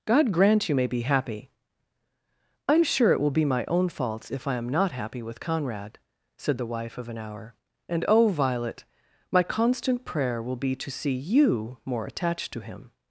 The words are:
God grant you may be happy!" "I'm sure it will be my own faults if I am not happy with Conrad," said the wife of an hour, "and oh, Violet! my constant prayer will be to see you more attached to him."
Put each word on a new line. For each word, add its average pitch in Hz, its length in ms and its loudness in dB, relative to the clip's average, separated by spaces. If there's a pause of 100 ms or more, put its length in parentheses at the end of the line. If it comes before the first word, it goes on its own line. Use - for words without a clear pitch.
God 254 260 2
grant 202 360 4
you 151 80 2
may 127 120 2
be 120 140 -2
happy!" 123 500 -2 (1160)
"I'm 320 160 6
sure 240 280 4
it 147 80 4
will 147 120 2
be 151 140 2
my 127 200 0
own 180 240 0
faults 117 420 -4
if 127 160 -6
I 131 80 -2
am 120 120 -4
not 160 240 0
happy 123 300 -6
with 113 180 -10
Conrad," 120 600 -6 (380)
said 135 200 -2
the 120 80 -4
wife 117 320 -6
of 117 120 -8
an 113 80 -8
hour, 107 380 -10 (320)
"and 170 200 -2
oh, 220 220 6
Violet! 127 540 -2 (480)
my 180 120 4
constant 247 640 0
prayer 123 360 -2
will 123 140 -4
be 131 200 -2
to - 140 -10
see 135 260 -4
you 135 680 2
more 120 200 -2
attached - 480 -4
to 117 80 -6
him." 104 300 -12 (180)